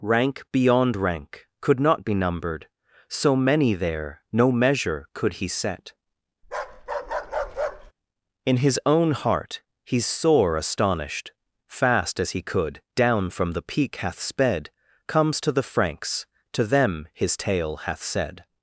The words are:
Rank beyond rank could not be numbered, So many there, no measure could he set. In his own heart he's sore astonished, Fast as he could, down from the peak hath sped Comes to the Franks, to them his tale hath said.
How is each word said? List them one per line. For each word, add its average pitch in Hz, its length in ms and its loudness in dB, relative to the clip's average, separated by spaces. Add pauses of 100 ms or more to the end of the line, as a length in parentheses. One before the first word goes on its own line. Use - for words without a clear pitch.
Rank 117 500 0
beyond 123 460 4
rank 87 500 -4 (140)
could 139 180 2
not 151 280 2
be 110 80 0
numbered, 87 540 -2 (420)
So 139 260 2
many 131 380 4
there, 80 480 -4 (100)
no 120 180 4
measure 120 640 0
could - 320 -2
he 87 40 -4
set. - 440 -6 (2500)
In 127 120 2
his 127 280 2
own 160 260 4
heart - 500 -2 (220)
he's 120 240 -2
sore 117 480 4
astonished, 78 760 -2 (340)
Fast 120 540 0
as 87 100 -2
he 92 100 -4
could, 78 400 -4 (140)
down 117 340 2
from 87 220 -2
the 82 100 -4
peak - 360 -4
hath - 240 -6
sped 104 480 -2 (380)
Comes 156 340 0
to 156 100 0
the 127 120 0
Franks, - 640 -4 (260)
to 127 100 0
them 104 500 2
his - 220 -2
tale 82 420 -2
hath - 260 -8
said. 80 420 -6 (180)